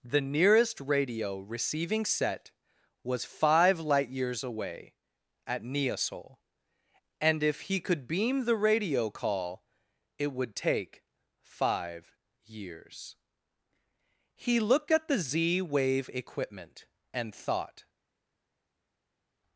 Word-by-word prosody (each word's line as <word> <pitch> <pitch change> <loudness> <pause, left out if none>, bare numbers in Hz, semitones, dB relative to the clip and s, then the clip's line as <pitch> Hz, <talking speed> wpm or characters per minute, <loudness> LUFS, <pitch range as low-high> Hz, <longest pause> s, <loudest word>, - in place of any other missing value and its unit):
The 145 +4 +1
nearest 195 +11 +5
radio 125 -8 -1
receiving 155 - -2
set - - -1 0.5
was 125 0 -3
five 165 +3 +4
light 140 -3 +2
years 125 -1 -3
away 115 -4 -7 0.5
at - - -3
Neosol, 135 +2 -3 0.8
and 155 -1 +3
if 150 -1 +1
he 195 -1 -2
could 160 -8 -2
beam 235 - 0
the 235 0 +3
radio 205 - +2
call, 95 -3 -4 0.5
it 145 0 -1
would 125 -5 -5
take - - -2 0.4
five 85 -1 -3 0.3
years 105 -6 -13 1.2
He 240 -1 +1
looked 265 +8 +3
at 315 0 +3
the 280 -5 +3
Z 165 +4 +1
wave 135 -5 0
equipment 125 -2 -8 0.3
and 115 -4 -4
thought. - - -4
145 Hz, 105 wpm, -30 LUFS, 120-190 Hz, 1.2 s, nearest